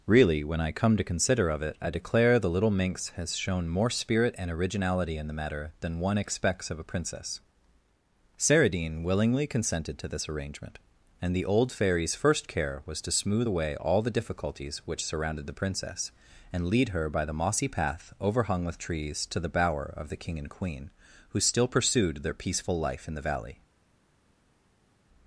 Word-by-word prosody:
Really, 100 Hz, -, +8 dB
when 80 Hz, +2 st, -3 dB
I 80 Hz, -1 st, 0 dB
come 110 Hz, +5 st, +4 dB
to 95 Hz, -, +1 dB
consider 95 Hz, +4 st, +3 dB
of 75 Hz, -1 st, -2 dB
it, 75 Hz, -1 st, -4 dB
I -, -, -3 dB
declare 120 Hz, +1 st, +5 dB
the 95 Hz, -, 0 dB
little 95 Hz, +6 st, +3 dB
minx 95 Hz, -2 st, -1 dB
has 85 Hz, 0 st, -5 dB
shown 90 Hz, -3 st, -2 dB
more 105 Hz, +8 st, +2 dB
spirit 115 Hz, 0 st, +2 dB
and 90 Hz, -2 st, -5 dB
originality 90 Hz, -1 st, -1 dB
in 75 Hz, 0 st, -7 dB
the 75 Hz, -, -7 dB
matter 75 Hz, 0 st, -6 dB
than 85 Hz, -1 st, -4 dB
one 95 Hz, +3 st, +1 dB
expects 100 Hz, -, -1 dB
of -, -, -6 dB
a -, -, -9 dB
princess.' -, -, -6 dB, 1.0 s
Saradine 80 Hz, -2 st, +4 dB
willingly 110 Hz, -, +3 dB
consented 110 Hz, -, -2 dB
to -, -, -7 dB
this -, -, -5 dB
arrangement, 75 Hz, -2 st, -9 dB, 0.4 s
and 90 Hz, 0 st, -1 dB
the 90 Hz, -, 0 dB
old 115 Hz, +6 st, +3 dB
Fairy's 90 Hz, -8 st, +1 dB
first 150 Hz, +1 st, +3 dB
care 70 Hz, -4 st, -3 dB
was -, -, -5 dB
to -, -, -5 dB
smooth 110 Hz, +4 st, +3 dB
away 80 Hz, -9 st, -1 dB
all -, -, +2 dB
the -, -, -2 dB
difficulties 70 Hz, +1 st, -5 dB
which -, -, -3 dB
surrounded 80 Hz, -2 st, -4 dB
the -, -, -11 dB
Princess, 95 Hz, -1 st, -3 dB, 0.4 s
and 90 Hz, -1 st, -2 dB
lead 120 Hz, +1 st, +4 dB
her 80 Hz, -4 st, -2 dB
by 75 Hz, 0 st, 0 dB
the 80 Hz, -, -6 dB
mossy 95 Hz, -, +1 dB
path 85 Hz, -, -3 dB
overhung 100 Hz, -3 st, +1 dB
with 85 Hz, -, -6 dB
trees 75 Hz, -4 st, -4 dB
to -, -, -3 dB
the -, -, -4 dB
bower 85 Hz, -5 st, +1 dB
of -, -, -10 dB
the -, -, -7 dB
King 80 Hz, -3 st, -8 dB
and 70 Hz, -1 st, -9 dB
Queen, 75 Hz, -8 st, -8 dB, 0.4 s
who -, -, -1 dB
still 120 Hz, +1 st, +5 dB
pursued 95 Hz, -, +3 dB
their -, -, -3 dB
peaceful 90 Hz, -1 st, -2 dB
life 80 Hz, -, -4 dB
in 80 Hz, -, -6 dB
the 75 Hz, -, -8 dB
valley. -, -, -5 dB
90 Hz, 185 wpm, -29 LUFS, 80-105 Hz, 1.0 s, Really